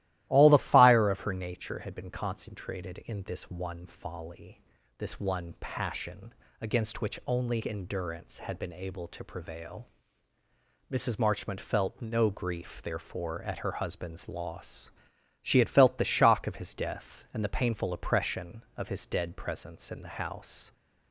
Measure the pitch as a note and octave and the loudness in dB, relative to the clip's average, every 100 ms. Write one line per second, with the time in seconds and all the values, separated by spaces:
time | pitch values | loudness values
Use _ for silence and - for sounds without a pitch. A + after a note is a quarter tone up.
0 | _ _ _ C3+ D3 D3 - C#3 B2+ A#2+ | _ _ _ 8 10 10 8 10 10 10
1 | G#2 F#2+ G#2 F#2 F2+ F2+ - - - F#2 | 6 0 -2 -4 -4 -8 -8 -8 -8 -8
2 | F#2+ - G2 F#2 - - - F#2 F#2+ F2+ | -10 -6 -4 -4 -8 -8 -8 -8 -8 -10
3 | - G#2 F#2 F2+ - F2 F2+ F2 F2 - | -6 -6 -4 -6 -6 -6 -6 -6 -14 -10
4 | E2+ E2+ E2 E2 F#2+ G#2+ _ _ _ _ | -10 -8 -10 -12 -16 -20 _ _ _ _
5 | G#2 - G2 F#2 E2+ - - - F#2+ - | -4 -2 -2 -2 -4 -10 -10 -4 -4 -4
6 | - F2 A2 - _ _ A2 A#2 G#2+ - | -8 -10 -16 -18 _ _ -2 0 0 -2
7 | G#2+ - - B2+ B2 A#2 A2+ G#2 F2+ F#2+ | -4 -4 -4 -2 0 -2 -2 -6 -4 -4
8 | F2+ E2 E2 - - F#2 F2+ E2+ F#2+ F2+ | -4 -8 -8 -8 -6 -6 -6 -6 -8 -6
9 | E2+ - G2+ F#2 E2 E2 E2+ F#2+ B2 _ | -10 -10 -10 -10 -8 -10 -10 -12 -14 _
10 | _ _ _ _ _ _ _ _ _ C3 | _ _ _ _ _ _ _ _ _ -2
11 | - A2 A2 G#2 - F#2+ - G#2+ F#2+ - | 0 2 2 2 -2 -8 0 2 2 -2
12 | A2 A#2 A2 G2+ F2+ F2 - - F2 E2 | -4 2 2 2 -4 -4 -8 -10 -6 -6
13 | - F2+ E2+ E2 G#2 F#2+ G2 - F2+ - | -6 -6 -4 -4 -6 -4 -6 -4 -4 -4
14 | F2 E2 - E2+ E2+ F2 - - - _ | -8 -8 -8 -6 -6 -6 -6 -6 -8 _
15 | _ _ _ _ - C3 A2+ - C3 - | _ _ _ _ 2 4 6 8 6 6
16 | A#2+ - B2 A2 - - F2+ - E2 - | 0 6 6 6 0 -6 -10 -4 -6 -6
17 | - - - A2+ G#2 - A#2+ A2+ F#2 F2+ | -12 -20 -10 -4 -2 0 0 0 -2 -4
18 | - G#2+ - - F2 A2+ - - G2 G2 | 0 2 2 -4 -8 -14 -16 -10 -6 -4
19 | - F#2 F2 F2 - D#2+ E2+ E2+ - F#2 | 0 -2 -2 -6 -6 -4 -6 -6 -8 -8
20 | F2 - E2+ F2+ - - - _ _ _ | -10 -6 -6 -4 -4 -4 -6 _ _ _
21 | _ | _